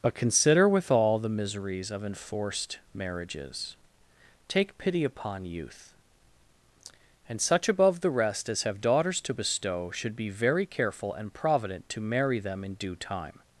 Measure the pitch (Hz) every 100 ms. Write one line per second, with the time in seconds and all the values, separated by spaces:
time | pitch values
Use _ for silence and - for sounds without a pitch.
0 | 120 - 120 - 151 160 202 196 - 123
1 | 110 110 110 107 101 101 98 92 92 101
2 | 104 95 - 107 101 - - - _ 95
3 | 95 87 87 - 69 - - - _ _
4 | _ _ - _ - 190 202 - 190 175
5 | 143 - 107 98 90 85 69 - - _
6 | _ _ _ _ _ _ _ _ - _
7 | _ _ - 113 - 175 - 190 190 175
8 | 180 127 110 104 - 107 113 101 113 139
9 | 170 180 - 120 104 - 98 87 90 -
10 | 117 113 107 98 117 165 196 - 110 -
11 | 101 92 104 - 160 147 104 92 - 117
12 | 107 123 139 120 98 95 98 95 98 90
13 | - 95 78 - _ _